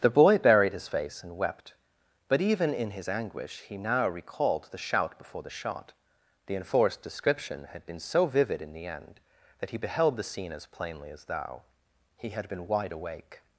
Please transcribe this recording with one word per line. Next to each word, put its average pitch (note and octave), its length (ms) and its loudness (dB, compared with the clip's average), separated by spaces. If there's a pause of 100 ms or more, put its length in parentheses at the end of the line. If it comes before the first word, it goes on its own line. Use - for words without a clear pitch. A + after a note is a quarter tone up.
The A#2+ 80 6
boy F3 300 8
buried G#2 340 8
his F2+ 140 -10
face D2 380 -4
and E2+ 120 -12
wept; - 380 -6 (560)
but C#3 100 2
even F3+ 340 2
in A2+ 180 -4
his F#2+ 180 -6
anguish G2+ 580 -6
he G2+ 100 -10
now A2 300 0
recalled F2 640 -2
the F#2 60 -10
shout F2+ 400 0
before - 260 -10
the C#2+ 60 -12
shot. - 420 -8 (540)
The G2 100 -4
enforced G2+ 460 2
description - 720 -4
had E2+ 120 -14
been E2+ 140 -10
so F3 260 2
vivid B2 360 2
in D2+ 100 -10
the E2 140 -10
end E2 340 -12 (400)
that - 120 -8
he A2+ 60 -6
beheld C3 380 2
the A2 80 -4
scene F2+ 300 -8
as D2+ 120 -12
plainly D#2 440 -8
as D2 160 -14
thou - 380 -8 (520)
he A#2 140 -8
had G2+ 180 -8
been F2+ 200 -8
wide G#2 240 0
awake. D#2+ 500 -10 (160)